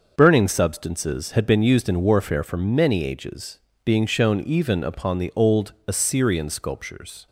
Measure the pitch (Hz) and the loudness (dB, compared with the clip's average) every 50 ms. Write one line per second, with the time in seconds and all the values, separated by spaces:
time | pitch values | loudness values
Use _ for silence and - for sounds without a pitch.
0 | _ _ _ - 143 170 165 127 101 92 - - 90 80 78 - - 87 85 - | _ _ _ 6 6 6 6 6 2 2 2 0 0 0 0 -6 -8 -8 -8 -6
1 | - 80 69 64 - - - 120 107 110 110 107 107 120 131 120 - - 92 87 | -6 -6 -6 -6 -8 -2 -2 -2 2 4 2 4 4 4 4 2 2 0 -2 0
2 | 90 104 110 98 - - 85 73 73 - - 87 90 101 117 143 170 147 110 87 | 2 4 2 2 2 0 -4 -4 -4 -4 -6 -4 -2 -2 0 2 2 2 0 0
3 | 73 67 67 64 - - - - - - - _ _ _ _ _ _ 120 113 110 | -2 -4 -6 -8 -10 -14 -12 -12 -16 -16 -18 _ _ _ _ _ _ 0 2 2
4 | 110 107 - - 120 110 104 98 - - 156 170 165 127 101 87 69 71 - - | 2 0 0 2 2 2 2 0 -2 -2 -2 -2 0 0 -2 -2 -2 -6 -8 -6
5 | - 95 90 90 90 - _ - 113 110 107 107 98 - - _ _ - 98 - | -6 -4 -4 -2 -4 -4 _ 2 2 4 4 2 0 -4 -12 _ _ -6 -4 -2
6 | - - - 135 131 117 90 80 76 76 - - - 76 67 - - - - - | -2 -2 0 0 0 2 0 -2 -4 -6 -10 -8 -8 -8 -8 -8 -12 -16 -16 -16
7 | - - - - - _ | -18 -20 -20 -20 -20 _